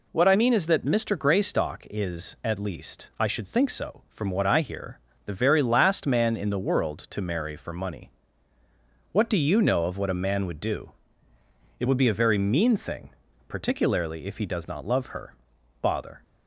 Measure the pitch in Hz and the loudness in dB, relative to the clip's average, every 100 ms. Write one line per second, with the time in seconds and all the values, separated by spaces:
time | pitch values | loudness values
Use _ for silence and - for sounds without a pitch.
0 | _ 147 180 196 247 226 160 151 139 208 | _ 2 4 6 4 2 2 0 2 0
1 | - 165 139 180 202 117 80 - - 107 | 0 0 2 2 2 0 -2 -6 -8 -4
2 | 95 87 - - 113 104 101 85 - - | -4 -2 -6 -4 -4 -2 -4 -6 -8 -8
3 | - - 107 - 98 233 277 - 69 - | -12 -4 -2 -2 -2 0 0 0 -4 -10
4 | _ - 101 92 95 139 160 80 - - | _ -6 -2 0 2 2 0 -8 -10 -16
5 | _ _ - 95 127 156 123 120 170 196 | _ _ -10 0 2 4 4 4 4 2
6 | 143 120 117 110 104 101 110 175 80 78 | 0 2 2 0 -2 -2 0 0 -2 -6
7 | - - 90 82 76 76 - 85 92 71 | -8 -6 -4 -4 -6 -8 -10 -6 -6 -8
8 | 64 _ _ _ _ _ _ _ _ _ | -16 _ _ _ _ _ _ _ _ _
9 | _ 190 233 190 143 214 156 92 85 95 | _ 0 2 2 4 4 4 2 0 -2
10 | 95 90 95 101 95 82 107 87 - _ | -2 0 0 0 -2 -4 -4 -4 -6 _
11 | _ _ _ _ _ _ _ _ - 131 | _ _ _ _ _ _ _ _ 0 4
12 | 127 98 113 104 98 127 240 226 - 65 | 2 4 2 4 2 2 4 2 -2 -10
13 | - _ _ _ _ 98 - 269 160 95 | -12 _ _ _ _ -6 -4 0 0 2
14 | 82 80 82 - 101 87 80 76 73 127 | 0 -4 -8 -6 -4 -4 -6 -10 -2 -2
15 | 127 - 50 _ _ _ _ _ 104 76 | -2 -12 -12 _ _ _ _ _ -2 -2
16 | - - _ _ | -6 -20 _ _